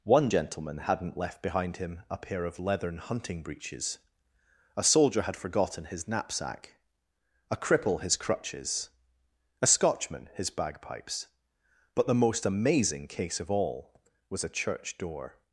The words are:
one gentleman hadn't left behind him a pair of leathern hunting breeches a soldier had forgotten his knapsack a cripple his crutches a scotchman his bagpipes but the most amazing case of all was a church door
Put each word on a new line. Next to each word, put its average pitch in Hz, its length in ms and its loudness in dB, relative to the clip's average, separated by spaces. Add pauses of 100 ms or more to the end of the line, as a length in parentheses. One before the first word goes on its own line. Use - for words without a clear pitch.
one 127 280 6
gentleman 78 480 0
hadn't 87 400 0
left 87 240 -6
behind 90 340 -2
him 85 340 -8
a 90 80 -4
pair 90 280 -4
of 85 120 -6
leathern 90 420 -2
hunting 87 440 -6
breeches - 560 -8 (800)
a 104 60 -2
soldier 120 400 6
had 95 120 -2
forgotten 92 500 0
his 90 220 -8
knapsack - 680 -6 (760)
a 110 60 0
cripple - 440 2
his 92 140 2
crutches - 760 -4 (680)
a 127 60 4
scotchman - 680 2
his 92 160 -4
bagpipes - 760 -8 (680)
but 123 120 4
the 123 80 4
most 117 300 4
amazing 101 640 2
case - 320 -4
of - 100 -4
all 85 500 -2 (280)
was 95 160 -4
a 82 40 -6
church - 480 -6
door 76 420 -8 (140)